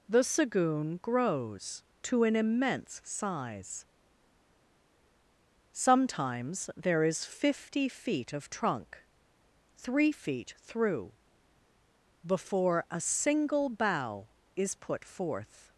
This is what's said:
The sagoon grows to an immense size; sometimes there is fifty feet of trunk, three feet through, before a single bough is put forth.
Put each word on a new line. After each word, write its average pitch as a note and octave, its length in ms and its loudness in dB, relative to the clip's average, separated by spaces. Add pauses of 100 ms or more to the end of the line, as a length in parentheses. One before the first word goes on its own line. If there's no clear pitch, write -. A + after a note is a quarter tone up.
The A#3+ 160 4
sagoon E3+ 720 2
grows E3+ 840 -2 (200)
to A#3+ 200 2
an A3 120 4
immense A3 680 0
size; B2+ 840 -6 (1900)
sometimes D#3 1040 2
there D#3+ 260 4
is D#3+ 220 2
fifty - 640 0
feet D#3 440 -4
of D3 160 -8
trunk, - 580 -4 (680)
three D4 380 2
feet C3 500 -6
through, G3 520 -2 (1080)
before F3+ 640 2
a E3+ 120 -6
single D4 680 2
bough C#3+ 600 -2 (260)
is F#3+ 220 -2
put - 280 -6
forth. B2+ 640 -6 (120)